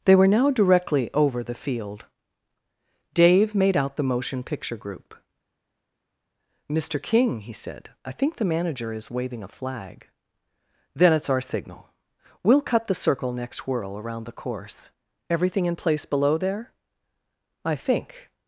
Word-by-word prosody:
They 190 - +10
were 190 0 +7
now 230 +8 +5
directly 180 - +3
over 140 -5 +2
the 120 - -6
field. 115 -6 -6 1.1
Dave 180 +5 +6
made 195 -2 +3
out 140 0 -1
the 140 -3 0
motion 125 +1 -2
picture 120 -1 -6
group. 100 -3 -11 1.5
"Mister 150 -1 -2
King," 225 - +2
he 115 +3 -11
said, - - -10
"I 130 - -7
think 280 - -1
the 190 -7 -1
manager 150 -9 -3
is 110 +1 -9
waving 125 -2 -5
a - - -10
flag." 120 -3 -10 0.8
"Then 180 -1 +6
it's 155 -2 0
our 130 -1 +2
signal. 130 0 -7 0.6
We'll 250 +9 +6
cut 230 -5 0
the 190 - 0
circle 125 -2 +1
next 125 +1 -7
whirl 105 -7 -3
around 115 +1 -7
the 120 +1 -13
course. 105 -5 -8 0.4
Everything 180 +2 +1
in 170 0 -1
place 155 -4 -1
below 145 +2 +2
there?" 195 +7 -4 0.9
"I - - +1
think - - -3
145 Hz, 150 wpm, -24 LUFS, 120-185 Hz, 1.5 s, They